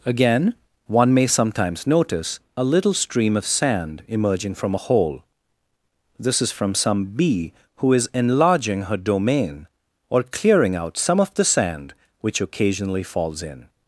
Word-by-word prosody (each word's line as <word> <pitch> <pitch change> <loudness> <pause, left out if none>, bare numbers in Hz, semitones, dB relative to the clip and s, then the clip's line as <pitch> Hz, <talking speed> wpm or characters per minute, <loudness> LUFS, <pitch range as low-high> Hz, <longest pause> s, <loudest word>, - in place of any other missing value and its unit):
Again, 125 - +2 0.3
one 120 +3 +4
may 130 0 +5
sometimes 110 -8 0
notice 150 - 0 0.2
a 125 - -2
little 180 +10 +2
stream 115 - 0
of 105 - -2
sand 85 - -1
emerging 100 -3 -2
from 100 -2 -3
a - - 0
hole; - - 0 1.0
this 130 +2 +1
is 125 - 0
from 100 -1 -3
some 100 -1 +1
bee 100 - -1 0.2
who 130 -1 +2
is 125 -1 +2
enlarging 125 - +2
her 105 +2 -4
domain 95 - -1 0.4
or 125 0 +2
clearing 165 - +3
out 85 -2 -7
some 175 +3 +2
of 195 0 0
the 200 - +2
sand 75 - +1 0.3
which - - -2
occasionally 95 -1 -2
falls 80 -3 -5
in. 70 -7 -14
110 Hz, 150 wpm, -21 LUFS, 95-130 Hz, 1.0 s, may